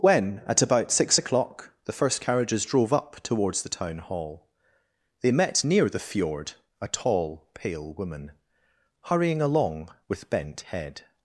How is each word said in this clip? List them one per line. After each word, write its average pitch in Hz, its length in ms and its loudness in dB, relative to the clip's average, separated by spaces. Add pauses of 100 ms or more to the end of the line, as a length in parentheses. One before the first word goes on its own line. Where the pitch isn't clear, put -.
When, 110 460 4
at - 160 4
about 120 260 4
six - 300 2
o'clock, - 560 -2 (100)
the - 80 -6
first - 300 0
carriages 120 420 2
drove 123 300 2
up - 280 -2
towards 101 420 0
the - 120 -8
town 82 220 -6
hall, 80 500 -8 (720)
they 123 120 4
met 165 320 2
near 147 260 4
the 92 80 -4
fjord 78 540 -4 (280)
a 101 80 -6
tall, 82 680 -4
pale 78 400 -8
woman, 76 380 -10 (720)
hurrying 170 360 0
along 107 480 0 (160)
with - 220 -6
bent 76 400 -4
head. 76 380 -8 (180)